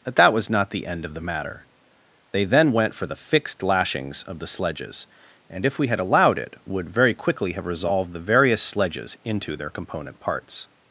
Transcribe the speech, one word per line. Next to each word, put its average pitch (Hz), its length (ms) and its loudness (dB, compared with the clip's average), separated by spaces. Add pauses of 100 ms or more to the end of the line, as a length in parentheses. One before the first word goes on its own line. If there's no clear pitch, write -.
But 123 120 -8
that 170 180 8
was 110 160 0
not 101 220 2
the - 160 -6
end 85 180 -6
of 78 80 -8
the 80 80 -8
matter. 82 440 -8 (680)
They 101 140 0
then 135 260 4
went 110 220 2
for - 120 -6
the 73 100 -8
fixed - 460 -2
lashings 87 640 0
of 87 160 -10
the 78 80 -4
sledges, - 580 -4 (440)
and 95 160 -6
if 139 120 0
we 143 100 0
had 117 120 0
allowed 120 400 4
it - 160 -10 (100)
would 92 240 -6
very 113 240 2
quickly - 400 -2
have 90 120 -8
resolved 87 480 -2
the 85 60 -10
various 113 420 4
sledges 85 640 0
into 101 320 -4
their 73 140 -8
component 78 500 -10
parts. - 480 -4 (240)